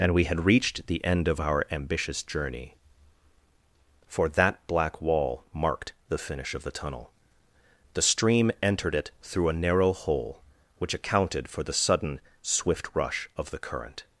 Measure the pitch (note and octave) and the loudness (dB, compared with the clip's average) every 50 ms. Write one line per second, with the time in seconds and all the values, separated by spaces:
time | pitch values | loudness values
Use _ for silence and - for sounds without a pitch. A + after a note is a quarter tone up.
0 | F2+ F2+ F2 F2 E2+ D#2+ E2+ E2 E2 F#2+ A2 C3 - - - - - - F2 - | 4 6 4 4 4 4 0 2 6 6 6 6 4 0 -6 -6 -6 -4 -4 -2
1 | - F2+ F2+ F2 E2 E2 D#2+ D#2 D2+ D2+ D2+ D2 - - - D2+ C#2 C#2 D#2+ D#2 | 0 2 2 2 2 0 0 0 0 0 0 0 0 -2 -4 -6 -4 -4 -4 -4
2 | - - C#2+ - - - - D#2 D2 C2+ B1 A#1+ C2 - - _ _ _ _ _ | -4 -4 -6 -8 -8 -6 -6 -4 -4 -4 -6 -10 -12 -16 -20 _ _ _ _ _
3 | - _ _ _ _ _ _ _ _ _ _ _ _ _ _ _ _ _ _ _ | -20 _ _ _ _ _ _ _ _ _ _ _ _ _ _ _ _ _ _ _
4 | _ _ - - E2+ D#2+ D#2 - F#2 F#2+ - - _ - E2+ E2 D#2+ D#2+ - - | _ _ -2 -2 -2 2 4 4 2 2 2 -4 _ -2 0 0 0 0 -4 -4
5 | D#2+ D#2+ D#2+ D#2 C#2+ B1+ B1 - _ _ - D2+ D#2 D#2+ C2 - - - - _ | 0 0 2 2 2 -2 -4 -8 _ _ -4 0 0 0 0 -2 -8 -16 -16 _
6 | _ _ D#2+ D2+ - - D#2 C2+ C#2 - - C#2+ - C#2+ - - - D2 C2 A#1+ | _ _ -6 -4 -4 -8 -8 -8 -6 -8 -8 -8 -8 -8 -8 -8 -8 -8 -8 -10
7 | A1 - _ _ _ _ _ _ _ _ _ _ _ _ _ _ _ _ _ E2+ | -14 -18 _ _ _ _ _ _ _ _ _ _ _ _ _ _ _ _ _ 0
8 | F2 - - - A2+ A2 A#2 A#2 A#2 A2+ - _ - G2+ G2+ - - E2+ D#2 D2+ | 2 2 2 4 4 4 4 4 4 2 2 _ 0 0 2 2 -2 -2 -2 -2
9 | - - _ _ - - - F#2+ E2+ E2 D#2+ E2 E2+ F2 F2+ F#2+ F#2+ F#2+ F#2 - | -4 -4 _ _ -16 -6 -2 2 2 2 2 2 2 2 4 4 4 4 2 0
10 | - - D2+ C2 A#1 A1 - - - - _ _ _ _ _ _ F2+ - - - | 0 0 0 0 -2 -6 -12 -14 -20 -20 _ _ _ _ _ _ -4 -4 -4 -6
11 | - - A2+ G2+ F#2+ E2+ - D2 B1+ - - - D2 - C#2+ - - - F#2+ E2+ | -4 2 2 2 2 2 -2 -6 -6 -6 -8 -8 -6 -4 -2 -2 2 2 2 2
12 | - D2+ C#2 - _ _ _ _ - - - - - F2+ E2 - - - - D#2+ | 2 -4 -6 -8 _ _ _ _ -6 -4 -4 0 2 0 0 0 -4 -4 -2 -2
13 | C#2+ B1+ - - - - _ - D2+ - - - - - - B1 A#1 A1+ - - | -2 -2 -4 -8 -8 -10 _ -10 -8 -8 -8 -10 -8 -8 -8 -8 -8 -10 -14 -16
14 | - _ _ _ | -18 _ _ _